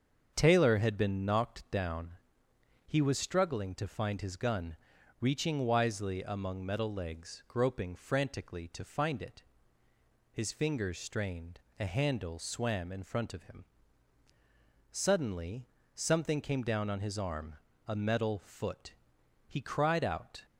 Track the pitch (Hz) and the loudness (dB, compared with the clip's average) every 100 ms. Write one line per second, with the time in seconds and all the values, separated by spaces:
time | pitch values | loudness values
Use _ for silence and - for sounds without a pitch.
0 | _ _ _ - 151 180 139 107 113 104 | _ _ _ 6 8 10 8 8 4 4
1 | 101 98 98 107 117 - - 101 90 82 | 2 2 2 2 2 -8 -4 -2 0 -4
2 | 85 87 _ _ _ _ _ _ - 156 | -6 -14 _ _ _ _ _ _ -2 2
3 | 139 139 - 180 185 123 95 90 98 - | 2 2 0 2 2 0 -4 -6 -8 -2
4 | 107 98 98 92 120 104 82 80 _ _ | -2 -2 -6 -2 -2 -2 -4 -10 _ _
5 | - _ 123 143 165 147 120 117 117 98 | -20 _ 0 2 0 0 4 4 4 0
6 | 101 92 95 101 95 92 92 107 110 98 | -4 -4 -4 -4 -4 -4 -2 -2 -2 -2
7 | 85 82 - - _ - 127 - 90 87 | -6 -6 -12 -16 _ 0 0 0 -8 -8
8 | - 135 139 - - 87 85 - 101 - | -2 -2 0 -6 -8 -10 -10 -12 -8 -2
9 | 156 120 - - _ _ _ _ _ _ | -2 -2 -8 -14 _ _ _ _ _ _
10 | _ _ _ - 107 - 156 143 98 85 | _ _ _ -6 -4 0 0 0 -2 -4
11 | - 110 101 85 85 90 _ _ 98 101 | -6 -4 -2 -4 -10 -16 _ _ -2 0
12 | 147 123 87 82 - - 120 101 85 95 | 0 0 -4 -8 -8 -2 0 0 -4 -8
13 | 95 120 107 95 - - - _ _ _ | -4 -4 -4 -8 -12 -18 -20 _ _ _
14 | _ _ _ _ _ _ _ _ _ - | _ _ _ _ _ _ _ _ _ -2
15 | - 196 123 90 82 117 - _ _ - | 2 4 2 -2 -6 -8 -12 _ _ -8
16 | - 165 156 151 - 139 117 110 104 101 | 2 2 2 -2 0 -2 0 0 0 -2
17 | 104 101 95 78 78 76 _ _ - 104 | -2 -2 -4 -4 -8 -14 _ _ -6 -2
18 | 104 113 110 104 - - 104 - - - | 0 2 0 -2 -10 -6 -6 -6 -16 -20
19 | _ _ _ _ _ 143 - - 151 165 | _ _ _ _ _ -8 -4 0 2 2
20 | 107 82 - - - | 0 -2 -8 -20 -20